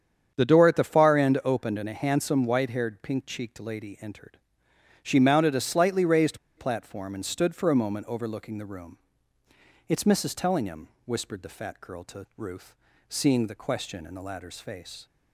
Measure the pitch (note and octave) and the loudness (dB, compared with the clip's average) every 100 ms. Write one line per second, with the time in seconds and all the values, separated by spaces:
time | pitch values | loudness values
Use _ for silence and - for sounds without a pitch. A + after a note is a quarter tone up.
0 | _ _ _ - B2 D#3+ E3+ D3+ C3 D#3 | _ _ _ -2 6 8 8 4 2 6
1 | D#3 D3 C3+ C3+ C3 B2+ A2+ G#2 G#2 A2 | 6 6 4 2 0 -2 -2 -6 -6 -6
2 | C#3+ C#3 - C#3+ A#2+ B2 C3+ B2 A#2 G#2 | -2 -2 0 0 2 0 -2 -4 -6 -6
3 | - C3+ - - A#2 - A2 A2 G#2+ G2 | -6 -6 -6 -12 -12 -12 -10 -10 -12 -14
4 | G#2+ G2 - _ _ _ _ _ _ _ | -14 -14 -20 _ _ _ _ _ _ _
5 | - C#3 C3 D3+ D#3+ C3 - E3+ F#3 F#3+ | 2 6 6 6 4 0 -2 2 2 2
6 | F3 D#3+ D#3 - _ _ C3 A2 - G#2+ | 2 4 2 -2 _ _ -6 -6 -8 -10
7 | F#2+ G2 F#2+ - F3 E3 F3 C3+ G#2+ G#2 | -8 -8 -8 -2 -2 0 2 2 2 -6
8 | - A#2 A2+ G#2+ - G#2+ G2+ F#2+ E2+ F2 | -8 -8 -6 -8 -10 -12 -10 -14 -14 -20
9 | _ _ _ _ _ _ _ _ _ D#3+ | _ _ _ _ _ _ _ _ _ 0
10 | G#3 G3+ D3 - F3+ F#3 G2+ D#2 E2 _ | 4 2 0 -2 0 0 -2 -8 -16 _
11 | - A#2 - G#2 E2+ - G2+ - - F2 | -6 -6 -6 -12 -14 -12 -12 -12 -14 -14
12 | F2 G2+ F#2+ - G#2 F#2 - _ _ _ | -14 -16 -18 -12 -10 -10 -16 _ _ _
13 | _ - D3 B2+ G#2+ G#2 - A#2+ - F#2+ | _ 0 2 2 0 -6 -6 -6 -6 -12
14 | D#2+ F#2 F#2+ F#2+ F2+ - - F#2+ - - | -12 -12 -12 -12 -14 -16 -14 -14 -16 -20
15 | - _ _ | -20 _ _